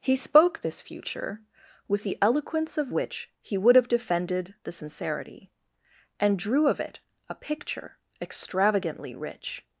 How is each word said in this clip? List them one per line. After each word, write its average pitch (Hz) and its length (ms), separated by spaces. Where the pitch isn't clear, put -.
He 262 140
spoke 339 440
this - 220
future - 600
with 202 160
the 202 180
eloquence 294 560
of 277 140
which - 380
he - 180
would 226 180
have 247 120
defended 180 760
the - 80
sincerity, 156 800
and 202 200
drew 269 280
of 208 120
it - 220
a 170 60
picture - 640
extravagantly 180 960
rich. - 500